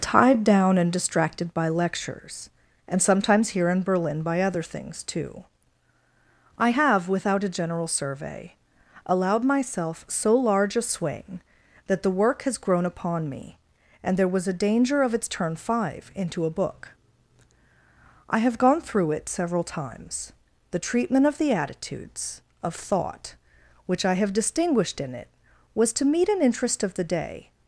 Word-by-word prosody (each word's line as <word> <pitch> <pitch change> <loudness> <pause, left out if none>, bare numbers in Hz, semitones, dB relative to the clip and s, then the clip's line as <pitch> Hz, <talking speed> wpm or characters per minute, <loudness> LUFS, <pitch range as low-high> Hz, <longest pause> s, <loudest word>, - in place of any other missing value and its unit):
Tied 250 -3 +6
down 190 -3 +6
and 175 -1 +3
distracted 170 -1 -1
by 165 -1 0
lectures, 170 +1 -4 0.4
and 185 +1 0
sometimes 205 +3 +5
here 180 -5 +1
in 185 +1 +1
Berlin 165 -5 -1
by 170 +2 0
other 185 -3 0
things - - -11
too, - - -7 1.1
I 235 +1 +4
have, 240 -9 +4
without 195 +1 +1
a 205 - 0
general 170 -2 -3
survey, 140 -4 -4 0.5
allowed 185 +5 +1
myself 255 -12 -1
so 220 +1 +3
large 205 -4 +3
a 235 - +2
swing 235 - -4 0.5
that 190 -2 -1
the 195 - +2
work 215 +8 +1
has 270 -5 -1
grown 180 -2 +1
upon 170 -3 -4
me, 135 - -13 0.4
and 185 +1 0
there 190 -1 +4
was 190 +1 -1
a 195 - 0
danger 235 +9 +2
of 250 -3 +1
its 230 -1 -1
turn 165 -4 -3
five 230 +4 -4
into 175 -3 -4
a 160 - -1
book. 190 +4 -5 1.3
I 225 - +2
have 240 0 +2
gone 270 +6 +6
through 195 - 0
it 155 - -4
several 175 -1 -2
times. - - -8 0.4
The 175 - -2
treatment 255 - +2
of 295 -1 0
the 305 -3 +1
attitudes - - -6 0.2
(of - - -4
thought) - - -4 0.5
which 185 +1 -2
I 185 -1 +3
have 200 +1 0
distinguished 225 - +1
in 135 -2 -8
it 120 - -13 0.5
was 225 +1 +3
to 280 - 0
meet 340 +7 +3
an 410 -5 +2
interest 245 -3 +2
of 200 -2 -2
the 185 - -2
day. 170 -1 -6
195 Hz, 160 wpm, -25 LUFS, 175-230 Hz, 1.3 s, Tied